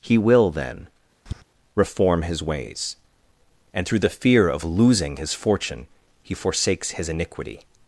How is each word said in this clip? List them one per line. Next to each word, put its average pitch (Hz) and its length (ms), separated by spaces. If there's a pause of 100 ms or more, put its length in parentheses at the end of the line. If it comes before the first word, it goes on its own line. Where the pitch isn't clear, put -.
He 117 140
will, 110 320
then, 71 400 (840)
reform 92 500
his 82 180
ways, 73 560 (760)
and 92 160
through 110 120
the 101 100
fear 117 400
of 71 120
losing 85 540
his 78 160
fortune - 560 (340)
he - 120
forsakes - 580
his 82 160
iniquity. 80 520 (280)